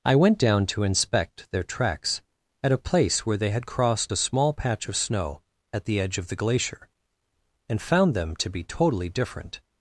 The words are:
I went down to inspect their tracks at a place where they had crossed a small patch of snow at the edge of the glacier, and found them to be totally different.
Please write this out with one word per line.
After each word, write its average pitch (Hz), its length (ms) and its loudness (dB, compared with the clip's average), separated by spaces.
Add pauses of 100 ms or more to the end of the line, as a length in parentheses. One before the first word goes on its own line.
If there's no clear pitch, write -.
I 131 120 4
went 196 240 6
down 104 280 4
to 104 160 -2
inspect - 680 -2
their 92 120 -2
tracks - 580 -4 (420)
at 135 80 2
a 131 60 2
place - 480 0
where 107 120 0
they 104 140 0
had 120 140 -2
crossed 117 480 0
a 98 60 -2
small 143 360 0
patch - 340 -4
of 101 100 -6
snow 85 460 -4 (320)
at 104 120 -4
the 104 140 0
edge 95 200 -2
of 90 100 -8
the 95 80 -6
glacier, - 520 -2 (800)
and 110 120 -2
found 180 340 4
them 82 220 -2
to - 140 -6
be 92 120 -6
totally 104 460 0
different. 90 520 -6 (200)